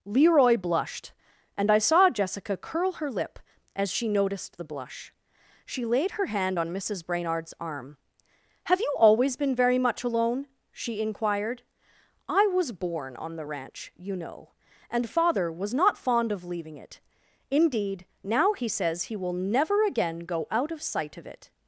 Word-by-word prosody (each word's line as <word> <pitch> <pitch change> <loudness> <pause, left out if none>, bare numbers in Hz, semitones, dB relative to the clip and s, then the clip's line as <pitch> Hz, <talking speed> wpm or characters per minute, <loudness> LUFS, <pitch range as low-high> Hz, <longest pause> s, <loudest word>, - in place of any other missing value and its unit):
Leroy 260 - +6
blushed, 175 -4 -3 0.4
and 200 +1 0
I 210 - +8
saw 330 - +7
Jessica 200 - -3
curl 360 - -2
her 300 -4 -4
lip - - -4 0.4
as 195 -1 -1
she 235 - -1
noticed 200 -2 -1
the 175 - -8
blush. 145 -3 -10 0.5
She 250 -3 -4
laid 260 - +1
her 400 - -1
hand 190 - -1
on 165 0 -1
Missus 195 0 -4
Brainard's 165 -1 -3
arm. 145 -4 -8 0.7
"Have 365 +1 +3
you 290 -10 -1
always 235 +4 +6
been 280 -2 0
very 250 0 +4
much 245 -2 0
alone?" 240 +3 0 0.2
she 220 -2 -5
inquired. 215 +2 -2 0.7
"I 410 +2 +5
was 365 -9 0
born 165 - -6
on 165 0 -8
the 155 -2 -7
ranch, 145 -3 -9
you 190 +2 -6
know; 175 -3 -10 0.4
and 240 -1 -1
father 330 - +2
was 200 +8 -5
not 370 +8 +4
fond 235 -3 +1
of 190 -4 -4
leaving 165 -3 -8
it. - - -17 0.5
Indeed, 215 - +1 0.2
now 245 - +3
he 245 - -4
says 165 -4 -1
he 220 - -6
will 180 -2 -4
never 270 - +2
again 170 - -1
go 170 -1 -4
out 255 +9 0
of 320 -2 -7
sight - - -4
of - - -13
it. - - -16
215 Hz, 170 wpm, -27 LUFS, 175-260 Hz, 0.7 s, I